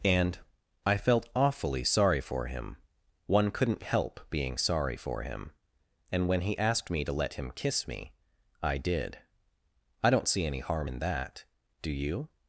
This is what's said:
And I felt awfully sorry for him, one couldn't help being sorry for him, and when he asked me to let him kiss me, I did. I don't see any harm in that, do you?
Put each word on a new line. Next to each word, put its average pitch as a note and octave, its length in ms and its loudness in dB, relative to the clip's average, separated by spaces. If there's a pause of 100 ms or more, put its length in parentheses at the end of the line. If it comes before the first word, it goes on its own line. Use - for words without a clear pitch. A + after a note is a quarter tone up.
And F2+ 360 4 (460)
I G2+ 120 4
felt A#2 380 2
awfully E2 480 0
sorry F2+ 380 4
for B1+ 260 -4
him, A#1 300 -8 (500)
one G#2 240 4
couldn't - 320 0
help - 360 -2 (100)
being C2 280 -2
sorry C#2 400 0
for A#1 240 -6
him, G#1+ 300 -8 (600)
and F#2 160 2
when F2+ 140 2
he G2 160 -2
asked A2+ 320 0
me D#2 160 0
to C#2+ 80 -2
let C#2+ 220 -2
him C2 160 -6
kiss - 360 -4
me, G#1+ 260 -10 (500)
I C#2+ 140 0
did. C#2 420 -2 (840)
I A2+ 60 4
don't B2 180 4
see F2+ 180 0
any C#2+ 140 -2
harm D2+ 300 -2
in B1+ 120 -6
that, D2+ 440 -4 (380)
do D#2 100 -4
you? D2+ 380 -2 (180)